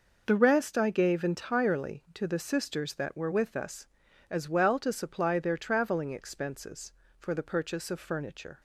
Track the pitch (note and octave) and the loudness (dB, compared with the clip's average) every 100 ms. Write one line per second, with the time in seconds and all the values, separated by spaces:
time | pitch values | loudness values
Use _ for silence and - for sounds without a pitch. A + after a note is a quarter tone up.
0 | _ _ - G#3 B3 D4 - B3 A3 F#3+ | _ _ 2 6 8 6 2 0 2 4
1 | F3+ F3 F3 F3 - A#3+ A#3+ D3+ C3+ - | 4 4 0 -2 -2 2 2 0 -2 -10
2 | _ - F#3 E3+ - C#4 - D3+ D3 - | _ -6 -2 -2 0 -2 -2 -4 -6 -6
3 | C#3 - D#3+ G3 A3 C#3 - - - _ | -6 -4 -2 0 0 -4 -6 -12 -18 _
4 | _ _ _ E3+ D3 E3+ F#3+ C4 B3+ - | _ _ _ -4 0 4 4 4 0 -4
5 | E3+ - E3+ F3 E3+ E3 - A3 A#3 F3 | -6 -2 0 2 0 -2 0 0 2 0
6 | D3 C3 - - C#3 C3+ - - - _ | -2 -8 -12 -8 -8 -6 -12 -14 -16 _
7 | _ _ - D#3+ D#3 F3 D#3+ E3 - F3 | _ _ -6 -4 -2 -2 -2 -6 -6 -8
8 | - D#3+ C#3 - - D#3 | -4 -4 -4 -10 -14 -14